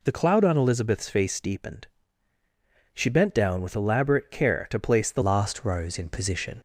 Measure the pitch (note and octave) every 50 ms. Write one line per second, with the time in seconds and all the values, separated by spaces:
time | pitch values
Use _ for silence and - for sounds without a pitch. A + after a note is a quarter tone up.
0 | _ - - - - E3 G3 A3 G#3 F3+ D#3+ D3 C3 B2+ B2 A#2+ A2+ A2 G#2 -
1 | - - - G#2 G2 F#2+ - - - G2 G2 - - - - A2 - - _ _
2 | _ _ _ _ _ _ _ _ _ _ _ _ _ _ _ _ _ _ _ -
3 | - B2 B2 D#3 F#3+ G3 - A#2 G#2 F#2+ F2+ F#2 F#2 F2+ - A2 G2+ G#2 A2 B2+
4 | C#3 C#3 C#3+ C#3 - _ - - D#3 A#2+ F2 - - - - A2 - - A#2+ A2
5 | G#2 - - - G2 G2 G2 G2+ G2+ G2 - - - G#2 F2+ F2 E2 E2+ F2 -
6 | F2 D#2+ - - F#2+ F#2+ F2+ - - - - A#2